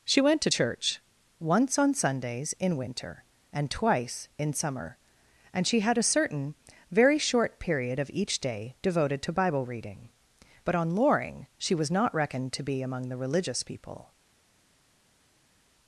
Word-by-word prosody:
She 280 - +6
went 300 +2 +5
to - - +2
church - - +1 0.4
once 235 - +3
on 280 0 +5
Sundays 130 - -2
in 185 -2 0
winter, 130 -1 -8 0.3
and 145 -2 -3
twice 125 - 0
in 150 +1 -2
summer, 145 -4 -4 0.5
and 185 -1 -1
she 235 -1 +4
had 235 +3 +2
a - - +4
certain 150 - +2 0.4
very 260 +10 +7
short 240 -6 +1
period 130 -7 -2
of 145 - -3
each 190 +5 -1
day 120 -1 -6
devoted 150 -7 +1
to 175 - -3
Bible 170 -8 +1
reading; 115 -2 -12 0.6
but - - 0
on 170 0 0
Loring 275 +7 +2
she 195 - 0
was 160 -3 -1
not 190 -1 +2
reckoned 130 -4 -2
to - - -3
be 135 -2 -3
among 130 -1 -6
the 130 - -7
religious 130 +1 -1
people. - - -15
150 Hz, 155 wpm, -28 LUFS, 130-200 Hz, 0.6 s, very